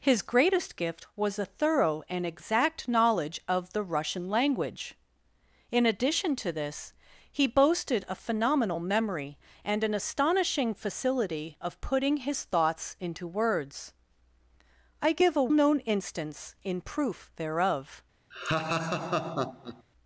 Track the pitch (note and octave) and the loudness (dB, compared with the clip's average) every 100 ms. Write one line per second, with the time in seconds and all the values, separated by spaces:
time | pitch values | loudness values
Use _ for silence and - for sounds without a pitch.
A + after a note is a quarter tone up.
0 | - A#3 - B3 E4 F#4 - - E3+ E3 | 4 2 4 4 4 2 -2 -6 -6 -6
1 | - - G#3 G3+ G3 - D4+ D#4 E3+ D#3 | -14 -2 -2 -2 -6 0 2 4 2 2
2 | - F3+ F3 E3 - A3 D#4 - - A#3 | -4 -4 -4 -6 -2 2 2 -2 0 4
3 | A#3 G#3 D3+ - - F#3 F3+ G#3+ G3 D#3 | 4 2 -2 -6 -2 -2 0 -6 -2 -2
4 | D#3 F#3+ F3+ G#3+ C#4+ A3+ C3+ F#2 - - | -2 -6 -2 0 2 0 -2 -6 -14 -14
5 | _ _ _ _ _ _ _ A#3+ A#3+ G#3 | _ _ _ _ _ _ _ 2 2 2
6 | B3+ E4 F4+ C4 F#3 D#3 D3 - - _ | 0 0 -2 -2 -2 -4 -6 -6 -16 _
7 | - - - - C4+ C4+ C#4+ F4 - A#3 | -20 -20 -10 0 2 6 4 4 0 -2
8 | - F#3+ - A3 A#3 D4+ G#3+ E3+ F3 G#3 | -2 -8 -4 0 2 2 2 -2 0 0
9 | A3 E3+ C#3 D3 - - - G#3+ G#3+ G#3 | 0 -4 -6 -12 -20 -10 -4 0 0 0
10 | - - C#4+ F#4 E4+ - A#3 - G#3 - | -2 0 2 2 0 0 -2 -2 -6 -2
11 | B3+ C4 G3 D#3 D#3 - F3 - - C4+ | 0 0 0 -2 -6 -6 -8 -6 -2 0
12 | C4+ D4 B3 C#4 - F3 D#3+ E3 - - | 2 0 -2 -6 0 2 2 0 -10 -6
13 | F3 D#3+ F3 F#3+ A3+ F#3 C#3 - - _ | -6 -6 -6 -2 0 0 -2 -12 -18 _
14 | _ _ _ _ _ _ _ _ _ _ | _ _ _ _ _ _ _ _ _ _
15 | D4+ D#4+ F4+ D4 B3+ D4 D4 D4+ - G3+ | -2 4 2 4 2 4 4 2 0 -2
16 | - - D3+ D3 - - G3 F3+ - - | -2 -8 -8 -10 -18 -10 -4 -4 -4 -2
17 | C#4 - - - D#3 D#3+ F#3 D3 C#3 - | -2 -4 -14 -8 -4 0 0 0 -6 -20
18 | _ _ _ - - D#3+ E3 E3 E3 E3+ | _ _ _ -12 -4 -4 -2 -4 -2 -4
19 | D#3 E3+ - - B2+ - B2 A2+ _ _ | -2 -2 -2 -4 -4 -6 -16 -18 _ _